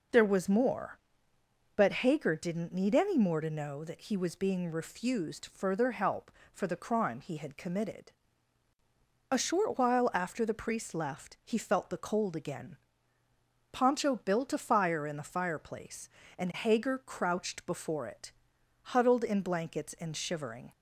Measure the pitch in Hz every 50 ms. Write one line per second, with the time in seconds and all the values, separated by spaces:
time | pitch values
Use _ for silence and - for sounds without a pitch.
0 | _ _ - 240 220 196 202 185 170 - 196 220 277 - 139 - - - - _
1 | _ _ _ _ _ _ _ _ _ _ _ _ _ _ _ - 202 190 - -
2 | - 247 294 302 - 214 156 156 - 175 160 170 170 175 175 185 190 208 202 294
3 | 381 415 381 269 208 175 165 156 151 160 156 156 147 143 139 143 160 165 160 -
4 | - - 220 185 180 170 - _ 190 190 190 180 180 170 156 165 160 - - -
5 | - 247 262 220 160 151 - - - - - - - 190 190 190 240 262 214 185
6 | 202 170 113 101 - - _ - - - _ - 214 170 - - - - 233 226
7 | 208 147 113 131 - - 170 147 160 143 - - - 180 175 196 - 196 - -
8 | - - _ _ _ _ _ _ _ _ _ _ _ _ _ _ _ _ _ _
9 | _ _ _ _ _ _ 269 247 - - 320 370 440 - 233 - 254 240 247 247
10 | 247 - - 180 180 180 - - 226 214 220 - - - 220 226 - - - 160
11 | 160 139 143 - - - - _ _ - - 214 - - 208 180 - - 185 -
12 | - - 220 214 214 190 160 160 - 151 135 120 127 - 143 _ _ _ _ _
13 | _ _ _ _ _ _ _ _ _ _ _ _ _ _ - - 262 254 294 262
14 | - 285 262 202 _ 196 196 233 277 - - 277 - - 240 208 190 175 170 156
15 | 147 151 147 147 143 - - 180 180 180 160 139 _ - 131 110 - - - -
16 | - - _ - - - - - 180 180 - - - 226 220 233 220 269 262 262
17 | _ - - - 208 180 175 185 - - - - _ - 170 - - - 160 147
18 | 120 107 - _ - - _ _ _ _ _ _ _ _ _ _ _ - - 254
19 | 233 247 247 240 233 226 208 202 175 180 180 165 165 156 - 156 151 - - -
20 | 170 160 151 - - - 180 160 143 117 113 123 135 - _ _